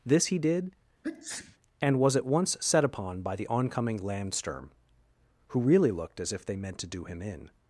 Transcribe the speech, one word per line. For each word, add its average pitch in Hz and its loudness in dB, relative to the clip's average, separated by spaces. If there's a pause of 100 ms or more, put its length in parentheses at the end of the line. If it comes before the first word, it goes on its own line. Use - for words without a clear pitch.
This 147 4
he 185 0
did, 175 0 (1040)
and 139 4
was 135 6
at - 2
once 160 0
set 156 4
upon 92 -4
by 95 -4
the 101 -6
oncoming 120 0
Landsturm, 95 -6 (800)
who 127 0
really 143 6
looked 82 -8
as 87 -4
if 98 -6
they 98 -4
meant 95 -8
to - -10
do 87 -8
him 85 -10
in. 78 -10 (180)